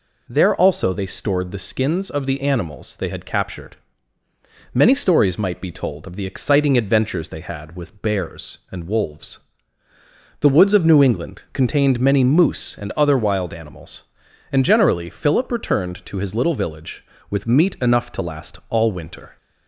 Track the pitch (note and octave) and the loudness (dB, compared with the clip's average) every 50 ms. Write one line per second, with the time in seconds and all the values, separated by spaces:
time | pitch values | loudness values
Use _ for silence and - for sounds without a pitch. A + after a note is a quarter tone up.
0 | _ _ _ _ _ - A#2+ C#3 E3+ G#3 - - E3+ G3 - - - F#2+ F#2 F#2+ | _ _ _ _ _ -4 0 2 2 2 4 4 4 2 4 2 0 0 0 -2
1 | G2 F#2 - - - G#2+ F#2+ F2+ F#2 F2+ F#2 F#2 - - - - C3 C#3+ E3 F#3 | -4 -4 -4 -4 -2 0 0 0 -2 -2 -6 -8 -8 -6 -2 -2 0 0 0 -2
2 | G3 - - D3 C3+ C3+ C3+ - C3+ C#3+ C#3 A#2+ F2+ D#2 C#2+ C2 E2+ - - - | -4 -4 -4 -4 -2 -2 -4 -2 0 0 0 0 0 -4 -8 -12 -14 -14 -8 -6
3 | G2 F2 F#2 F2+ - - - G#2 G2+ - - - - - - _ _ _ _ _ | -6 -4 -4 -8 -8 -4 -2 -2 -2 -2 -8 -14 -14 -16 -18 _ _ _ _ _
4 | _ _ _ _ _ _ _ _ _ _ _ - - - - A#2+ C#3+ G#3+ C4+ - | _ _ _ _ _ _ _ _ _ _ _ -20 -20 -4 2 4 4 4 4 2
5 | - - F3 C#3 A2 F#2+ F2 - G#2 F#2 F2+ - - F2+ E2 - - D#2+ D2 D2+ | 2 2 4 4 4 2 0 -2 -2 -4 -4 -4 -8 -10 -8 -6 -6 -6 -6 -8
6 | - F#2 F2+ G2 F#2+ F#2 - - - - C#3+ D3 C#3+ C#3+ C3+ B2 A2+ F#2+ A2+ A2 | -12 -10 -8 -6 -8 -6 -6 -6 0 2 2 2 4 4 2 2 2 2 2 2
7 | A2 - - F2+ D#2+ - - D#2+ E2+ - E2+ D2+ D#2 D#2 F2 F#2 E2+ - - - | 2 0 -2 -6 -6 -6 -10 -10 -10 -10 -10 -10 -12 -12 -10 -10 -10 -12 -12 -6
8 | - G#2+ G#2+ G2+ F2 - - - - - - _ _ _ F#2+ F2+ E2 E2+ G#2 A2+ | -4 -2 -2 -2 -4 -6 -8 -12 -14 -14 -14 _ _ _ -10 -10 -6 -2 -2 -2
9 | G2 D#2 D2+ D#2 - - - - _ _ _ _ _ _ _ _ _ _ _ _ | -2 -2 -6 -10 -10 -10 -10 -10 _ _ _ _ _ _ _ _ _ _ _ _
10 | _ _ _ _ _ _ _ _ - D3 C3 D3+ F#3+ G3+ G3+ G3 D#3+ E3 D#3+ D3 | _ _ _ _ _ _ _ _ 2 4 6 6 6 6 6 4 6 6 6 6
11 | C#3 C3 G#2+ E2+ E2 C#2+ - - - _ _ - B2+ A#2+ - D3 C#3 C#3 B2+ A#2 | 6 6 4 0 -4 -10 -12 -16 -20 _ _ 0 0 2 2 2 2 2 2 2
12 | B2+ C3+ C#3 C#3 B2+ B2+ D3 E3+ F3 G#2 - - - - - - G2+ G2+ - - | 2 2 4 4 4 4 4 4 4 4 2 -2 -6 -8 -8 -8 -8 -6 -2 0
13 | D3+ C#3+ C#3+ B2+ G#2+ G#2 G2 F#2+ F2+ E2+ E2+ E2 D#2+ D2 D2+ D2+ D#2 - - - | 2 2 2 2 2 0 0 0 -2 -4 -6 -10 -12 -14 -14 -14 -12 -12 -12 -12
14 | _ _ _ _ _ _ _ _ _ _ - C3+ B2+ D3 G#3 A#3+ G3+ B2+ F#2 F2 | _ _ _ _ _ _ _ _ _ _ 0 0 2 4 4 4 4 2 2 0
15 | E2+ F2 - - - D3 D#3+ A3+ C4 - B3 A3+ - - C#3 G#2+ F#2 F2+ F2+ - | -4 -8 -10 -2 0 2 2 2 0 -2 -6 -6 -2 -2 -2 -2 0 -4 -6 -10
16 | - - - F#2+ G2 F#2+ F#2+ A2 C3+ E3+ D3+ G#2 G2 E2 D#2 D#2 D#2 - - - | -10 -8 -6 -4 -4 -2 -2 0 0 0 0 -2 -4 -4 -6 -10 -14 -14 -16 -16
17 | _ _ _ _ _ _ G#2 G2 - A2+ A#2+ C#3 F3 G3 - - B2+ A#2+ A#2+ A#2+ | _ _ _ _ _ _ -6 -4 0 2 4 4 4 2 0 -2 0 2 2 2
18 | - - - - F2+ E2+ D#2 D#2 - - - - _ - A#2+ A2+ A2+ A2+ F#2+ F2 | 0 -4 -8 -6 -6 -6 -8 -8 -10 -10 -12 -14 _ -2 0 2 2 0 0 -4
19 | D#2+ D2+ - - - - - _ _ _ _ _ _ | -8 -10 -12 -16 -16 -20 -20 _ _ _ _ _ _